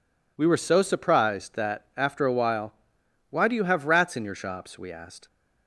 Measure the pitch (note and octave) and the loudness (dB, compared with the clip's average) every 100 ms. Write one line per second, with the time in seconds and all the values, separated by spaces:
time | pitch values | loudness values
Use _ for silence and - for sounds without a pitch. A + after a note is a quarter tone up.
0 | _ _ _ - D#3+ D#3+ - E3+ F#3+ F3+ | _ _ _ 0 2 2 4 2 2 -2
1 | - D#3 A2 G2 - - G#2+ G#2 _ - | 2 4 4 -2 -10 -6 -4 -6 _ -4
2 | C#3 - C3+ B2 A#2 A2 G#2+ _ _ _ | -4 0 0 2 0 -2 -6 _ _ _
3 | _ _ _ D3+ G#3+ A#3 F3+ F3+ C#3+ E3 | _ _ _ 0 0 2 0 0 2 2
4 | F3 B2+ G#2 F#2+ G2 F#2 - - F#2 E2 | 2 -4 -8 -8 -8 -10 -14 -14 -14 -12
5 | E2+ - _ _ _ _ | -16 -20 _ _ _ _